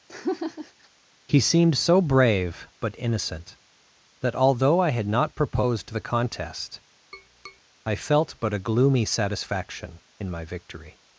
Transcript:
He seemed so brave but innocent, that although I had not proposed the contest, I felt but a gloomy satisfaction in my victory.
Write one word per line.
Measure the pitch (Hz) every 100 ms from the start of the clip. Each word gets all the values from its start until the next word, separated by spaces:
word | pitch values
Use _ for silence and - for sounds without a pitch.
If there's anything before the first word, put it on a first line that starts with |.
| _ - 302 370 330 - - _ _ _ _ _ -
He | 143
seemed | - 170 170 143
so | - 180
brave | 165 135 123 101 90 - - _
but | 110 -
innocent, | 120 113 - 85 82 - _ _ _ _ _ _
that | 127
although | 120 135 123 135 175
I | 175
had | 117 104
not | 110 151
proposed | - 143 - 123 113 -
the | 107
contest, | - 117 120 - 80 - - - _ _ _ - _ _ - _ _ _
I | -
felt | 104 - 147 160 -
but | 113
a | 101
gloomy | 95 113 135 131
satisfaction | 107 - 101 98 - 98 - - 82 85 _ _
in | 95
my | 85
victory. | 82 87 - 82 76 - _